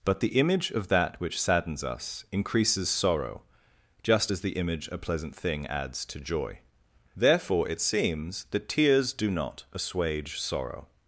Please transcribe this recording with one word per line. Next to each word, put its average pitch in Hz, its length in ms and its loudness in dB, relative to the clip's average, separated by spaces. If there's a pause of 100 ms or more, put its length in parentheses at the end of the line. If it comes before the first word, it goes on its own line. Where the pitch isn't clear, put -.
But 95 140 2
the 120 200 4
image 175 320 2
of 101 160 -2
that 87 320 4
which 85 220 -4
saddens 85 420 2
us - 480 -8
increases 98 580 0
sorrow, 73 520 0 (640)
just 110 280 2
as 95 120 -2
the 98 100 -2
image 85 400 -2
a 90 60 -6
pleasant 80 380 -4
thing 76 320 -2
adds 67 400 -6
to - 120 -12
joy. 71 400 -4 (560)
Therefore 110 520 4
it 82 140 -4
seems 87 720 -2
that - 180 -4
tears 139 440 4
do 107 180 -2
not 78 420 -4
assuage 78 680 -2
sorrow. - 480 -4 (220)